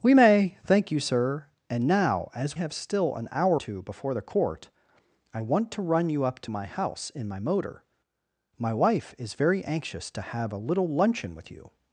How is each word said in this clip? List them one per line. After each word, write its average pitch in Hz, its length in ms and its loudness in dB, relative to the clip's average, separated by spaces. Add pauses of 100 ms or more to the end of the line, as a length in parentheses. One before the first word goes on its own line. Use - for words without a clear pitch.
We 262 120 8
may! 208 500 6
Thank 202 240 4
you, 156 100 0
sir. 135 460 0 (240)
And 120 180 0
now, 151 460 2
as 135 240 -6
have 165 180 -6
still 190 420 -2
an 117 160 -6
hour 165 280 2
two 104 280 -4
before 131 300 -6
the 107 80 -2
court, 110 480 -2 (640)
I 113 80 -4
want 180 300 0
to 220 100 -6
run 165 280 2
you 143 160 0
up 127 140 -4
to - 120 -10
my 104 160 -6
house - 460 -8
in 113 180 -8
my 95 100 -8
motor. 165 460 -4 (720)
My 117 160 -2
wife 175 460 0
is 117 160 -8
very 180 300 2
anxious 143 460 -6
to 101 120 -8
have 117 300 -6
a 101 40 -6
little 170 320 -2
luncheon 156 460 0
with - 160 -16
you." - 200 -18 (220)